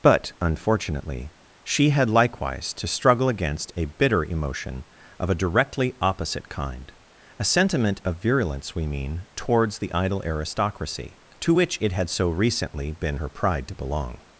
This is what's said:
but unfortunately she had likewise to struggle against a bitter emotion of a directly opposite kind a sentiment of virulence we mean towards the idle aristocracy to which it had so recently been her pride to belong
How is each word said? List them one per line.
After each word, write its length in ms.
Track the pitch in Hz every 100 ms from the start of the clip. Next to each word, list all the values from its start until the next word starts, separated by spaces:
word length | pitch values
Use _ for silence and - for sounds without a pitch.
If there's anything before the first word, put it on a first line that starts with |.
but 320 | 151 90 - -
unfortunately 880 | 85 80 - 110 - 73 73 65 65 - - -
she 280 | - - 147
had 180 | 143 123
likewise 640 | 113 120 - 67 65 -
to 140 | - -
struggle 420 | - 135 120 131
against 420 | 107 80 73 -
a 100 | -
bitter 380 | 78 - 135 98
emotion 600 | 76 82 71 - - 65 - - - -
of 100 | 90
a 60 |
directly 600 | 85 90 95 143 - 127 -
opposite 480 | 95 92 82 85 -
kind 420 | - 69 64 67 - - - - -
a 40 |
sentiment 580 | - 175 190 147 107 98
of 140 | 92 85
virulence 560 | 107 135 92 69 -
we 140 | 90 78
mean 400 | 71 67 82 92
towards 420 | - - 117 113 -
the 160 | 95
idle 300 | 85 95 98
aristocracy 920 | 80 78 78 - 104 - - - 62 - - -
to 120 | -
which 280 | 170 175 -
it 120 | 107
had 160 | 92 87
so 200 | - 90
recently 640 | 82 117 - - 73 71
been 240 | 80 80
her 140 | 71 76
pride 400 | - 101 78 64
to 60 |
belong 480 | - 67 73 64 - -